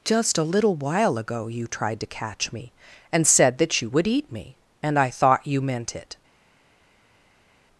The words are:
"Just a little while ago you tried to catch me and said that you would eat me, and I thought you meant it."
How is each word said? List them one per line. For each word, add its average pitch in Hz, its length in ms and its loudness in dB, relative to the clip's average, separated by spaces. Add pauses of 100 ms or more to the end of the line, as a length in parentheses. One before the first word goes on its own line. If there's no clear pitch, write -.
"Just 220 360 0
a 160 40 2
little 196 320 2
while 151 440 0
ago 113 260 -6
you 117 220 -6
tried 113 320 -4
to 107 80 -8
catch - 440 -8
me 120 220 -14 (380)
and 160 160 2
said 131 320 6
that 160 240 0
you 113 80 -8
would 165 160 0
eat 262 240 -2
me, 110 260 -14 (240)
and 151 160 0
I 131 140 2
thought 131 360 4
you 139 140 -2
meant 123 340 -6
it." - 220 -14 (1600)